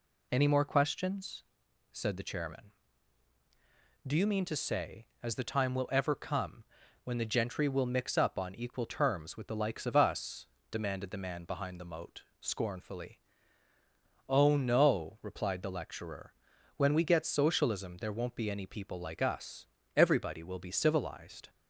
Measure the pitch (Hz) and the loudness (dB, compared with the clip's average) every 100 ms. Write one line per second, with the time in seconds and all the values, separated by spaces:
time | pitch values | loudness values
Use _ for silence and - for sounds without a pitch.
0 | _ _ _ 127 143 143 143 143 143 - | _ _ _ 4 6 4 4 4 2 0
1 | 185 196 - - _ _ _ _ _ - | -2 -2 -8 -14 _ _ _ _ _ -4
2 | 110 92 - 90 82 80 107 _ _ _ | -2 -2 -6 -6 -6 -8 -18 _ _ _
3 | _ _ _ _ _ _ _ _ _ _ | _ _ _ _ _ _ _ _ _ _
4 | 131 151 208 202 185 156 - 101 80 82 | 0 2 4 2 0 -2 -2 -2 -2 -10
5 | - _ 117 110 120 143 131 127 127 135 | -18 _ -6 -4 -2 0 0 0 0 0
6 | 139 143 - 143 92 - - - - _ | 0 -4 -2 -2 -2 -8 -20 -20 -20 _
7 | - 120 113 120 120 - 147 135 123 127 | -4 -2 0 2 0 0 0 2 0 0
8 | - - 123 - 92 92 120 - - - | 0 2 2 0 -4 -6 -6 -4 -6 0
9 | 139 92 78 - 104 110 107 - 123 139 | 0 0 -6 -12 -6 -2 -2 -2 2 6
10 | 110 80 - - - _ _ 110 104 98 | 6 2 -8 -12 -16 _ _ -2 -2 -2
11 | 92 98 92 87 85 87 92 90 87 82 | -4 -6 -6 -6 -6 -6 -6 -6 -8 -8
12 | 87 - _ _ - - 110 92 - 92 | -8 -14 _ _ -8 -2 -2 -4 -8 -10
13 | 87 - _ _ _ _ _ _ _ _ | -10 -14 _ _ _ _ _ _ _ _
14 | _ _ - 135 147 147 127 120 143 98 | _ _ 0 4 6 4 2 6 6 4
15 | 80 101 104 - 104 92 95 92 80 - | -2 -10 -12 -4 -2 -2 -4 -6 -8 -10
16 | 85 73 - _ _ _ _ - 139 151 | -10 -10 -14 _ _ _ _ 0 2 4
17 | 165 165 - - 147 - 131 98 92 90 | 4 2 4 2 2 4 2 0 -6 -6
18 | 110 104 120 - 107 101 95 107 95 90 | -4 -2 -4 -2 -4 -2 -6 -8 -6 -6
19 | 85 85 131 78 - - - _ _ - | -6 -2 -2 -2 -10 -14 -20 _ _ 4
20 | 170 135 87 80 82 92 90 - 156 156 | 4 4 0 -8 -6 -6 -4 0 2 2
21 | 82 85 85 - - _ | -2 -8 -14 -18 -20 _